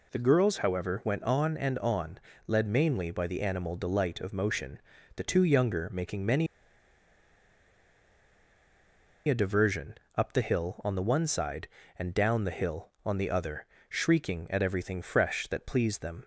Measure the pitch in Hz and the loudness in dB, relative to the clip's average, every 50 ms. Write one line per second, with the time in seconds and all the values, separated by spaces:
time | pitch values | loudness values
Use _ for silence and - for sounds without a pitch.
0 | _ _ - - 120 123 147 175 190 208 202 - - 98 92 92 87 92 92 107 | _ _ -8 0 4 4 6 6 6 2 2 2 0 0 0 0 0 -2 -2 -2
1 | - 110 101 104 - - 127 143 151 160 160 - 131 135 131 - - 117 110 92 | 0 -2 -2 0 0 0 2 2 2 0 -2 -2 -2 -2 -2 0 0 0 0 0
2 | 80 80 92 - - - - - - - 110 110 110 104 104 131 160 165 135 98 | -2 -4 -10 -14 -18 -20 -20 -16 -4 0 2 2 2 2 2 2 4 2 2 0
3 | 87 85 85 92 87 85 90 - 104 98 92 92 90 82 85 87 90 90 95 101 | -2 -2 -2 -2 -2 -2 -2 -2 0 0 0 0 -2 -4 -4 -2 -2 0 2 2
4 | 95 87 82 - - 98 107 95 98 110 - - - 67 71 - _ - - - | 2 0 -2 -6 -8 -6 -2 0 0 0 0 -2 -6 -8 -12 -14 _ -20 -20 -20
5 | - _ - - 95 - - 185 185 170 143 131 127 117 101 85 82 90 92 92 | -20 _ -10 -8 -6 2 2 4 4 6 6 4 4 2 0 -2 -4 -2 -4 -6
6 | 90 - - 98 95 104 127 151 165 - _ _ _ _ _ _ _ _ _ _ | -6 -4 -4 -2 0 0 2 2 0 -2 _ _ _ _ _ _ _ _ _ _
7 | _ _ _ _ _ _ _ _ _ _ _ _ _ _ _ _ _ _ _ _ | _ _ _ _ _ _ _ _ _ _ _ _ _ _ _ _ _ _ _ _
8 | _ _ _ _ _ _ _ _ _ _ _ _ _ _ _ _ _ _ _ _ | _ _ _ _ _ _ _ _ _ _ _ _ _ _ _ _ _ _ _ _
9 | _ _ _ _ _ 151 127 117 101 92 101 104 107 104 92 80 71 - - - | _ _ _ _ _ -2 0 2 0 2 4 4 4 4 2 -2 -8 -10 -16 -18
10 | _ _ _ - 110 - - 131 117 - 104 87 85 87 - - - 104 98 95 | _ _ _ -2 -2 0 0 -2 0 2 0 0 0 -4 -6 -4 -4 -2 -2 0
11 | 95 107 131 160 165 156 - - 78 73 71 78 - - _ - - - _ - | 0 0 0 0 0 0 -2 -2 -2 -4 -4 -8 -10 -12 _ -20 -20 -20 _ -8
12 | - 90 90 - 101 110 117 113 104 90 - - 95 85 78 80 - _ _ _ | -6 -2 0 2 2 4 2 2 0 -2 -2 -2 -4 -2 -4 -6 -10 _ _ _
13 | _ 110 101 95 98 - 87 92 85 78 76 73 - _ _ - - _ - - | _ -4 -2 0 0 0 0 -2 -2 -4 -8 -10 -14 _ _ -20 -18 _ -6 -2
14 | - - 165 160 - - 90 82 90 90 92 98 98 92 95 90 87 - 92 90 | 2 2 2 2 2 -4 -6 -6 -6 -4 0 0 0 0 0 -2 -4 -4 -6 -6
15 | 90 - - 123 95 - - - - - 82 - - - - 127 117 110 104 - | -6 0 2 2 2 2 0 -6 -4 -4 -6 -6 -6 -2 0 2 2 2 0 -4
16 | - 85 82 82 - | -8 -10 -10 -10 -14